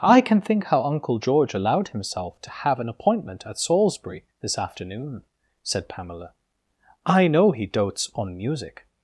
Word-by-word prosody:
I 240 +5 +10
can 220 -4 +3
think 215 -1 0
how - - +2
Uncle 145 -5 -2
George 130 +5 +2
allowed 110 - 0
himself 95 -4 -7
to - - -14
have 130 - -1
an 120 - -5
appointment 115 - -2
at 105 -2 -11
Salisbury 180 +2 +1 0.2
this - - -3
afternoon," 110 +6 -8 0.4
said - - -4
Pamela." 85 -2 -13 0.7
I 190 -1 +6
know 180 +6 +6
he 105 - -5
dotes 100 -1 -2
on 90 -3 -6
music." 140 +10 -7
130 Hz, 160 wpm, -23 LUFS, -, 0.7 s, I